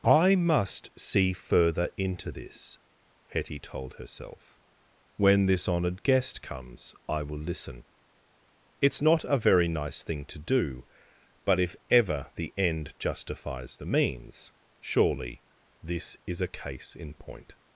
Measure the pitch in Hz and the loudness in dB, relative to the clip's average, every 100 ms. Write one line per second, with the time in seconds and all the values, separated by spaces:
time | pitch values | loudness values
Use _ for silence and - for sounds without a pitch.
0 | 117 147 185 190 170 143 98 - - - | 6 6 6 4 4 2 2 -4 -10 -8
1 | - 104 95 90 - 90 85 82 87 - | 0 2 2 0 2 4 4 2 -2 -2
2 | 95 92 - 69 58 - - - _ _ | -4 -2 -6 -10 -12 -12 -12 -12 _ _
3 | _ _ _ 82 78 73 - 69 65 - | _ _ _ -4 -4 -10 -8 -8 -10 -10
4 | 60 - 53 - - _ _ _ _ _ | -12 -10 -12 -14 -20 _ _ _ _ _
5 | _ - 98 101 98 92 - 87 87 92 | _ 2 6 6 6 4 2 0 0 0
6 | - 131 - - - 67 62 60 - - | 2 2 0 -8 -10 -10 -12 -12 -14 -12
7 | - 78 76 76 78 85 - 62 - _ | -6 -4 -4 -6 -4 -4 -6 -8 -18 _
8 | _ _ _ _ _ _ _ _ 139 - | _ _ _ _ _ _ _ _ 0 4
9 | 151 165 - 135 107 92 85 80 73 - | 2 2 2 2 6 6 4 0 -4 -6
10 | - 76 71 78 73 131 80 64 - _ | -6 -6 -6 -10 0 0 0 -4 -14 _
11 | _ _ _ _ - 90 90 - _ 123 | _ _ _ _ 0 2 2 -4 _ 4
12 | 98 73 67 - 82 - 92 80 76 - | 4 -2 -4 -8 -6 -2 0 0 -6 -4
13 | 85 71 - 73 - 65 64 - 80 135 | -4 -4 -8 -8 -6 -8 -10 -10 -2 0
14 | 117 62 55 - - _ _ _ - 127 | 0 -4 -12 -12 -12 _ _ _ -2 2
15 | 90 71 64 58 _ _ _ _ 82 85 | 2 2 -6 -10 _ _ _ _ -6 -6
16 | - - - 87 90 - 76 67 - - | -6 -8 -8 -4 -4 -4 -10 -10 -12 -10
17 | 78 73 - 57 - - _ | -12 -10 -14 -14 -16 -20 _